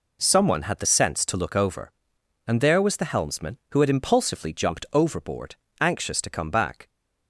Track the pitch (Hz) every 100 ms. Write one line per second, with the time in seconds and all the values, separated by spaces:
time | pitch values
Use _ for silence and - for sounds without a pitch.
0 | _ _ - 185 202 80 82 98 - -
1 | 110 69 - 92 80 101 101 - - _
2 | _ _ _ _ - 117 147 175 202 -
3 | 175 113 76 - 78 120 _ 139 143 135
4 | - 247 - - 80 82 92 82 - 143
5 | 160 - - 64 - - _ _ 160 170
6 | - - - - 78 113 85 - - _
7 | _ _